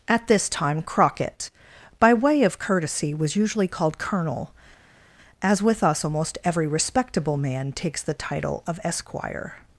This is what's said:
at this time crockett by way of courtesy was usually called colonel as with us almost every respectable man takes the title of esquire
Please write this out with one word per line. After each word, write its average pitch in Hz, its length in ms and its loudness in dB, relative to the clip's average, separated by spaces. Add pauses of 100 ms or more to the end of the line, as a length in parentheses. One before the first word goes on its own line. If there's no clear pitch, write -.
at 233 200 2
this 208 220 4
time 151 320 -2
crockett - 680 0 (480)
by 233 140 8
way 277 280 4
of - 180 2
courtesy 160 540 -2
was 151 220 -2
usually 208 320 2
called 156 320 -2
colonel 156 520 -4 (920)
as 196 200 2
with 220 200 2
us 156 220 2
almost 156 400 -4
every 165 220 0
respectable 151 720 -2
man 135 360 -4
takes - 300 -6
the 156 120 -4
title - 520 -6
of 170 180 -6
esquire - 800 -8 (140)